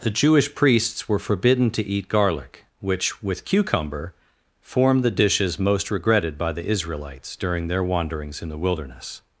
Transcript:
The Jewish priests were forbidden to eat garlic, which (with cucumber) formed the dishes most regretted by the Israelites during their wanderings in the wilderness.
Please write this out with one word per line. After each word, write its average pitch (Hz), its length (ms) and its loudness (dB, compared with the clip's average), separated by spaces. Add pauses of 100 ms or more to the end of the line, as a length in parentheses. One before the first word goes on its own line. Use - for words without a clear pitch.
The 117 80 0
Jewish 147 460 4
priests - 520 2
were 104 120 2
forbidden 120 520 2
to 107 140 -2
eat 101 220 -4
garlic, 92 580 0 (140)
which 95 420 -4
(with 98 240 -4
cucumber) 82 720 -2 (440)
formed 131 440 2
the 120 80 2
dishes 95 480 0
most 101 320 0
regretted 87 480 0
by 82 140 -2
the 85 120 -6
Israelites 80 680 -6
during 87 320 -2
their 92 160 0
wanderings 80 580 -4
in 82 80 -6
the 78 80 -8
wilderness. 78 640 -4 (180)